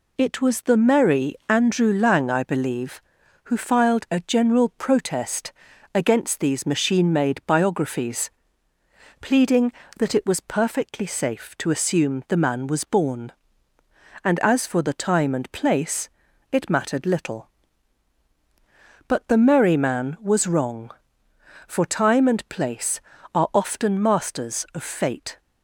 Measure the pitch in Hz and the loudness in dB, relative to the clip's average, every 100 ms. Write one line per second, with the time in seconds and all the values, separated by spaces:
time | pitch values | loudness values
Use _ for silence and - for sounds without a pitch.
0 | _ - 254 - 262 233 - 226 233 285 | _ -2 -2 2 0 0 2 4 4 4
1 | 226 139 135 - - 220 240 220 226 196 | 4 2 0 -6 -2 2 2 2 2 2
2 | 233 175 127 127 131 131 131 120 127 - | 4 2 2 -2 0 -2 -2 -4 -6 -12
3 | _ _ _ _ - 233 - 240 233 233 | _ _ _ _ -6 -6 0 2 4 0
4 | - 175 - 233 233 240 233 _ - 262 | -2 -6 0 0 4 2 2 _ 0 0
5 | - 131 117 - - _ - - _ 196 | 0 -6 -4 -8 -10 _ -20 -20 _ -2
6 | 180 226 - - 147 135 143 143 - 185 | 2 0 0 -4 -2 -2 -2 -2 0 2
7 | 175 156 139 135 - 160 190 175 147 - | 2 2 0 -2 0 2 2 -2 -4 -4
8 | 120 117 - _ _ _ _ _ _ _ | -6 -6 -10 _ _ _ _ _ _ _
9 | - _ - 269 254 247 240 - - - | -20 _ 0 2 4 2 2 -4 -20 -6
10 | 214 226 - 185 - 208 226 - 220 - | 0 0 0 -4 -2 -2 -2 -2 -6 -8
11 | 190 - 131 110 - - 165 156 - 180 | -8 -4 -4 -4 -12 -6 -2 -2 0 2
12 | 143 135 - 185 147 123 135 151 - 214 | 0 -2 -2 0 0 -2 -4 -4 0 0
13 | 147 123 117 _ _ _ _ _ _ _ | 0 -4 -10 _ _ _ _ _ _ _
14 | - - 190 175 214 247 - 175 147 - | -20 -6 -2 0 2 0 0 -2 -2 -4
15 | - 175 143 131 131 - 294 156 160 - | -2 0 0 -2 -6 -4 0 0 -2 -8
16 | - _ _ _ _ 262 - 147 - 139 | -10 _ _ _ _ -4 0 -2 -2 -6
17 | 180 175 - 113 - _ _ _ _ _ | -2 -4 -4 -12 -14 _ _ _ _ _
18 | _ _ _ _ _ _ _ _ - _ | _ _ _ _ _ _ _ _ -20 _
19 | _ 254 - 226 240 285 196 156 139 127 | _ -4 2 4 6 6 4 4 2 -2
20 | 131 160 202 214 185 170 123 117 113 - | -4 -6 -2 0 0 0 -2 -8 -16 -20
21 | _ _ _ _ _ - - - 170 - | _ _ _ _ _ -20 -8 -4 -2 2
22 | 214 247 262 226 - - 131 117 - - | 2 4 2 0 -4 -6 -6 -4 -6 -8
23 | _ - - 170 160 202 - - 214 196 | _ -20 -4 0 2 0 -2 -4 -2 0
24 | 214 202 - - 117 - - 170 - - | 2 0 -2 -10 -8 -8 -10 -12 -12 -4
25 | 151 - - - _ _ | -4 -4 -12 -18 _ _